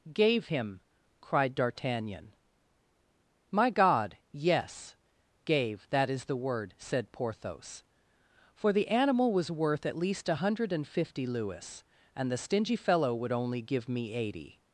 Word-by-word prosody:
"Gave 215 +6 +4
him?" 110 - -4 0.4
cried 135 -3 +2
D'Artagnan. 120 - -3 1.2
"My 220 +5 +5
God, 180 - +4
yes, 160 +3 0 0.5
gave, 125 -10 +1
that 135 -1 +3
is 130 -3 -4
the 145 - -2
word," 120 -6 -4
said - - -3
Porthos; - - -8 0.7
"for 210 -1 +2
the 205 0 +3
animal 250 +2 +4
was 180 -4 +1
worth 155 -2 0
at - - -2
least 185 +3 -2
a 170 - +3
hundred 205 +6 0
and 150 -5 -2
fifty 155 -5 -3
louis, 110 -8 -6 0.3
and 130 -1 -2
the 125 - 0
stingy 215 - +1
fellow 175 - +3
would 120 +1 -4
only 120 0 -1
give 120 +1 -3
me 120 -3 -4
eighty." 105 -11 -6
140 Hz, 145 wpm, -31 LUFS, 120-190 Hz, 1.2 s, My